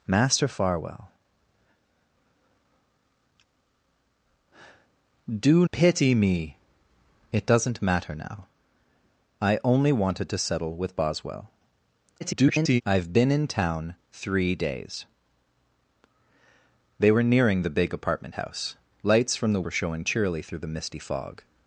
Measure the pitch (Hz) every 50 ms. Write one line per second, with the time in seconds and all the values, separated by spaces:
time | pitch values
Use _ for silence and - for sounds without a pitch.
0 | _ - 95 101 123 135 - - 147 127 - - 98 92 90 82 - 80 76 -
1 | - - _ _ _ _ _ _ _ _ _ _ _ _ _ _ _ _ _ _
2 | _ _ _ _ _ _ _ _ _ _ _ _ _ _ _ _ _ _ _ _
3 | _ _ _ _ _ _ _ _ _ _ _ _ _ _ _ _ _ _ _ _
4 | _ _ _ _ _ _ _ _ _ _ _ - - - - _ _ _ _ _
5 | _ _ _ _ _ - 113 104 - 139 160 175 180 165 - 127 165 175 170 -
6 | 143 131 127 113 104 98 90 85 80 76 - _ _ _ _ _ _ _ _ _
7 | _ _ _ _ _ _ - 107 - - 117 117 - 131 113 - - 92 90 87
8 | - - 78 76 - - 107 98 92 _ _ _ _ _ _ _ _ _ _ _
9 | _ _ _ _ _ _ _ _ 104 98 107 - - 127 123 135 139 147 143 113
10 | 95 95 90 - 98 - - 92 - - 87 80 82 80 82 85 92 90 _ -
11 | 80 78 76 - - 69 - 52 104 - _ _ _ _ _ _ _ _ _ _
12 | _ _ _ _ - - 104 - 127 147 - 151 160 156 131 120 _ 101 98 95
13 | 85 85 85 117 123 135 143 147 151 139 - 104 92 85 82 80 80 82 90 _
14 | _ _ - - - 98 95 95 92 90 92 80 85 73 65 60 - - - -
15 | - _ _ _ _ _ _ _ _ _ _ _ _ _ _ _ _ _ _ _
16 | _ _ _ _ _ _ _ _ _ _ _ _ _ _ _ _ _ _ _ _
17 | 104 107 107 117 120 120 123 127 127 110 98 92 82 85 73 90 90 85 - 80
18 | - - 80 - - - - - - - - - - - - _ _ _ _ _
19 | - 101 107 117 123 123 - - 123 107 104 95 82 82 - - - 85 80 82
20 | 85 - - 117 104 92 85 80 76 - - 80 80 80 78 80 - - - 76
21 | - - 71 67 58 50 - - _ _ _ _ _